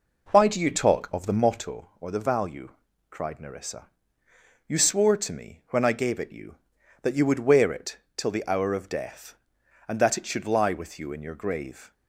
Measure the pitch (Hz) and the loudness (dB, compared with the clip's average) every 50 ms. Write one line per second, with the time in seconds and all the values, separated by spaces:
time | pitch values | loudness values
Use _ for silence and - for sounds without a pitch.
0 | _ _ _ _ _ - - 202 214 214 214 185 175 143 - - - 110 80 - | _ _ _ _ _ 4 6 6 6 6 0 0 -2 -2 -2 4 4 4 4 4
1 | - - - 92 90 107 101 107 120 117 113 - - - - - - _ _ _ | 0 -8 -8 -6 -2 -2 0 2 2 2 2 0 -12 -12 -12 -12 -14 _ _ _
2 | 85 92 92 104 110 131 123 113 104 87 71 69 64 64 _ _ _ _ _ _ | -10 -6 -6 -4 -2 -2 -2 -2 -2 -4 -8 -12 -16 -16 _ _ _ _ _ _
3 | _ _ - - 80 78 76 - 78 71 65 64 - - - 58 - _ _ _ | _ _ -10 -8 -8 -8 -8 -10 -14 -14 -14 -12 -12 -12 -14 -14 -18 _ _ _
4 | _ _ _ _ _ _ _ _ _ _ _ _ _ - 151 160 - - - 202 | _ _ _ _ _ _ _ _ _ _ _ _ _ -6 0 2 2 2 2 4
5 | 208 214 208 208 - - 87 67 60 52 - _ _ _ - 123 123 120 113 120 | 4 4 2 2 -2 -8 -8 -12 -12 -18 -20 _ _ _ 0 2 2 2 2 2
6 | 131 123 113 - 85 - - 57 52 - - _ _ _ _ _ _ _ _ _ | -2 -2 -2 -4 -6 -10 -10 -18 -18 -18 -20 _ _ _ _ _ _ _ _ _
7 | - 127 139 139 143 135 139 123 117 127 143 139 117 87 71 - - - - _ | -4 -2 2 2 4 4 2 2 6 6 6 6 6 4 0 -6 -10 -14 -14 _
8 | _ _ _ - - 117 101 107 - - 95 95 95 98 98 95 92 - 90 76 | _ _ _ -4 -4 -2 -2 -2 -2 0 0 0 0 0 -2 -4 -4 -6 -6 -6
9 | 64 - - - - - - _ _ _ _ _ _ _ _ _ - - 110 110 | -6 -8 -14 -18 -20 -20 -20 _ _ _ _ _ _ _ _ _ -10 -8 0 2
10 | 117 110 - - - - - 120 - 107 113 110 107 98 90 76 85 80 - - | 2 2 2 -2 -6 -6 -8 -6 -2 0 2 2 2 2 0 -4 -8 -14 -12 -12
11 | 78 71 73 78 76 80 80 73 - 101 90 80 71 65 64 - - - _ _ | -10 -10 -10 -10 -10 -12 -12 -8 -6 -6 -4 -4 -8 -10 -14 -18 -20 -20 _ _
12 | _ | _